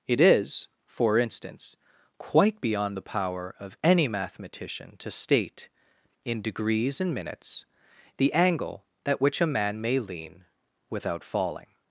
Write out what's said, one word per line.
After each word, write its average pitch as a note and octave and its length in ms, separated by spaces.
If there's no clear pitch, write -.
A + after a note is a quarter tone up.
It A#2+ 120
is D3 480
for A2+ 320
instance, - 580
quite G#3 420
beyond G#2 380
the F#2+ 100
power F#2 520
of G2+ 240
any E3+ 240
mathematician F#2+ 880
to - 120
state - 600
in A#2 160
degrees A2 580
and F#3 140
minutes, - 520
the C3+ 160
angle D3+ 500
at C#3+ 160
which C#3 180
a D#3+ 140
man G#2 260
may A#2+ 200
lean F2 460
without F#2 340
falling. F2+ 440